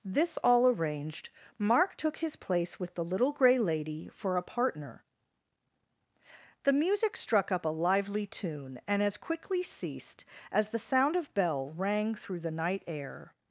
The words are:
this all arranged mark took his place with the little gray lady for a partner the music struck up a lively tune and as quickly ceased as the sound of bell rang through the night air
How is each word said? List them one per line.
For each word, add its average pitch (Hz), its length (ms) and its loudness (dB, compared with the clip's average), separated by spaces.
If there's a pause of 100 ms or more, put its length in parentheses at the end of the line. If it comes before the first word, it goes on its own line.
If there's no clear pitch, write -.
this 262 400 0
all 247 240 6
arranged 156 600 -2 (300)
mark 240 360 2
took 311 220 -2
his 320 180 -2
place - 440 -2
with 180 160 -6
the 170 80 -2
little 196 280 0
gray 262 280 6
lady 160 540 0
for 185 220 -2
a 180 60 2
partner 151 640 -4 (1600)
the 277 100 4
music 392 440 2
struck - 340 0
up 180 140 -2
a 160 40 2
lively 196 560 0
tune 143 600 -6
and 202 140 0
as 202 160 0
quickly 359 460 -4
ceased - 600 -10 (260)
as 214 180 2
the 226 100 -4
sound 269 360 2
of 349 180 -2
bell 151 420 0
rang 208 380 0
through 190 260 -6
the 160 120 -4
night 165 340 -2
air 143 480 -8 (160)